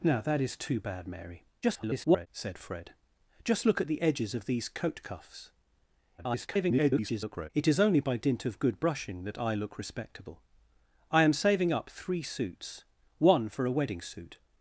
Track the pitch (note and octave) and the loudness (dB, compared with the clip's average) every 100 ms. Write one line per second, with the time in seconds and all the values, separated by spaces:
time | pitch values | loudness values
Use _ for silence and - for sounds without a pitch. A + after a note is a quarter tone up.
0 | E3+ B2 D3 D3+ C3 - - A#2+ G#2 F#2 | 2 2 0 0 0 -4 -2 -2 -2 -8
1 | F2 F2+ F2 F2 _ _ A#3+ - A2 C3 | -8 -10 -12 -14 _ _ -2 -2 -4 -2
2 | - D#3+ F2 - G2+ F2 - F2 F2 - | 4 2 2 -10 -10 -10 -8 -10 -10 -20
3 | _ _ _ _ - A3 A3+ G3+ C#3+ D#3 | _ _ _ _ -2 2 2 2 -2 0
4 | E3 C3+ G#2+ A#2+ G#2 B2 - - E3+ - | 0 0 -2 -4 -2 -4 -4 -4 -4 -4
5 | - F2+ - - - _ _ _ _ _ | -12 -12 -12 -20 -20 _ _ _ _ _
6 | _ - - F#3 - G3+ F3+ C3 D3 C3 | _ -10 -4 -4 -2 0 2 4 4 2
7 | G#2+ A2 G2+ - D#2+ - D3 D3 G#3 D#3+ | 0 -4 -4 -8 -4 0 2 4 4 4
8 | C3+ A#2+ C#3+ A#2+ C3 - C3+ G2+ E3 C#3+ | 2 0 0 0 -4 0 0 2 -2 -2
9 | - F2+ F#2+ A2+ A#2 G#2+ G#2 - G2+ - | -8 -8 -8 -4 -2 -2 -4 -8 -8 -8
10 | A2 - G2 - _ _ _ _ _ _ | -10 -14 -16 -18 _ _ _ _ _ _
11 | _ D#3+ D#3 D3+ G3+ G3 F3 C3 - - | _ 6 6 6 2 4 2 0 -4 -12
12 | - F3+ C3+ - G2+ - - - _ _ | -4 -4 -4 -4 -4 -4 -16 -16 _ _
13 | _ _ D#3+ D#3+ A2 - B2+ C3 C3+ F2 | _ _ 6 6 2 -2 0 0 -2 -4
14 | - - E2 - _ _ | -8 -14 -14 -18 _ _